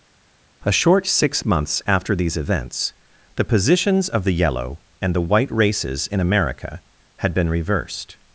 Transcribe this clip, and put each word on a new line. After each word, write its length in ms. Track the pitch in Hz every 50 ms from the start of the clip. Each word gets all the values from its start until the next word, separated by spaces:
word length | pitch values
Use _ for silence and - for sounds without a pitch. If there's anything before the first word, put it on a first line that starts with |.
| _ _ _ _ _ _ _ _ _ _ _ _ -
a 80 | -
short 340 | 98 - - 170 185 196 190
six 380 | - - - 156 143 - - -
months 380 | 110 92 76 78 - - - -
after 280 | - 98 92 - - 104
these 220 | 87 90 85 82
events, 560 | 85 73 85 98 73 60 60 - - - - _ _ _ _ _ _ _ _ _
the 100 | - 123
positions 640 | - 120 101 92 123 175 175 - 202 190 190 180 -
of 160 | - 107 90
the 80 | 98 87
Yellow 460 | 82 87 76 65 62 62 64 69 - _ _ _ _
and 140 | 98 92 85
the 60 | 90
White 300 | 87 82 101 110 131 -
Races 560 | 117 110 107 104 104 - - 67 67 71 -
in 140 | - 104 98
America 600 | 90 90 101 104 85 65 - - - - - 85 _ _ _ _ _ _ _
had 160 | - - 92 80
been 160 | 95 85 80
reversed. 680 | 82 85 80 90 104 80 - - - - - - - _ _ _